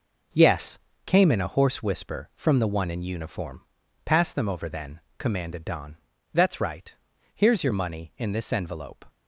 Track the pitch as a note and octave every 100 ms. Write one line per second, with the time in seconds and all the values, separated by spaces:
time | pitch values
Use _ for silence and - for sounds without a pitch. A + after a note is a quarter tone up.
0 | _ _ _ D3+ D3+ F2 - - _ _
1 | - F#3+ F#3 G#2+ F2+ - C3+ - G#2+ F2
2 | - D2+ C#2 _ D#3+ C3+ A2 G2+ F2+ E2+
3 | F2+ F2+ D#2+ - D#2 C2+ _ _ _ _
4 | - D#3+ E3+ - G#2 F2+ D#2+ D#2+ C#2+ D2
5 | _ _ B2 G2 E2+ E2 D#2+ D#2+ D2 D#2
6 | _ _ _ D#3+ F3+ - F2+ D#2 - _
7 | _ _ _ _ G#3+ A3+ C3+ G2+ F2 E2
8 | E2 _ A2+ G#2 - G#2+ E2+ E2 C#2 -
9 | - _